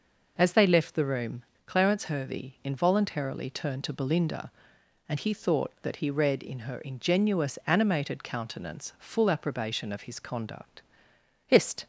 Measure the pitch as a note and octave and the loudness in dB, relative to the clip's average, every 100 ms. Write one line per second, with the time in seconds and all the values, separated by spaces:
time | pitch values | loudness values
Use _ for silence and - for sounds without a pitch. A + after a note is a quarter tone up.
0 | _ _ _ - F3 - G3 E3+ - - | _ _ _ 2 4 6 6 6 4 -2
1 | C#3 C3 A#2 A#2+ - _ - F#3 G3 G#3 | 0 -2 -4 -6 -12 _ -2 2 4 2
2 | - D3 C3 A#2+ C3 - C#3 C3+ F3 G3+ | -2 -4 -2 -6 -8 -8 -6 2 4 4
3 | G3+ D#3 C3+ C3 B2+ - D3+ C3+ - C3 | 2 -2 -4 -4 -8 -4 -4 -4 -6 -4
4 | C3+ E3+ D#3+ - - _ - _ _ _ | 0 2 2 -2 -10 _ -20 _ _ _
5 | - D3 G#3+ G#3+ - D3 - _ A#2 - | -6 -4 -4 -2 0 2 0 _ -8 -4
6 | C#3+ C#3+ D3 C3+ - C3 A2+ B2+ - C3 | -2 2 2 0 -6 -8 -8 -8 -8 -6
7 | - F3+ G#3+ F#3+ C#3+ - - F3+ A3 D#3+ | 0 2 4 2 -2 -4 0 2 4 0
8 | C3+ C#3 - A#2+ A2+ - F2 - - - | -2 -6 -6 -6 -6 -8 -8 -10 -14 -16
9 | - - G#3+ D#3 D3+ C3 A2+ - A2 G2+ | -6 0 2 2 -2 -2 -4 -4 -6 -8
10 | - - - A#2+ G#2+ - - - _ _ | -8 -12 -8 -6 -6 -10 -16 -20 _ _
11 | _ _ _ _ _ B3+ - - | _ _ _ _ _ 6 6 -8